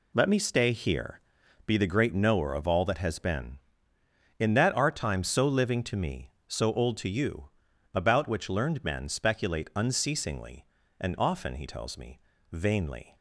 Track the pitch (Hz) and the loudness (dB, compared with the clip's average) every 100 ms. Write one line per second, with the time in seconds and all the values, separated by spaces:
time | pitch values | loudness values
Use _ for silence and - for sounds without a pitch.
0 | _ - 190 208 - 135 120 117 - 71 | _ 2 4 4 2 2 2 2 0 0
1 | - - _ _ _ _ - 107 98 98 | -2 -12 _ _ _ _ 0 2 4 4
2 | 117 95 107 104 71 69 80 85 92 92 | 2 4 2 2 0 -2 2 2 2 -2
3 | 95 82 92 76 58 65 _ _ _ _ | -4 -2 -4 -4 -6 -16 _ _ _ _
4 | _ _ _ _ 110 110 180 117 147 - | _ _ _ _ 4 6 4 4 0 0
5 | 113 95 90 - 139 135 123 120 117 104 | -2 0 0 2 2 2 2 0 -2 -4
6 | 82 64 65 _ _ - 110 113 120 113 | -4 -6 -14 _ _ 0 0 2 0 -2
7 | 95 107 131 64 67 _ _ _ _ 98 | -4 -4 -4 -6 -16 _ _ _ _ 0
8 | 90 123 151 107 - 95 139 147 87 67 | 4 2 2 -4 -2 -2 0 -2 -4 -4
9 | 67 - 110 110 101 80 78 101 120 123 | -6 -2 -2 0 -2 -2 -4 -2 -2 -2
10 | 143 147 - 67 57 65 _ _ _ _ | -2 -4 -6 -8 -10 -16 _ _ _ _
11 | 92 - 127 180 - 64 71 60 57 - | -6 0 -2 -2 -6 -8 -10 -10 -10 -12
12 | 60 64 _ _ _ 82 101 107 78 60 | -14 -18 _ _ _ -4 0 0 -2 -6
13 | - _ | -14 _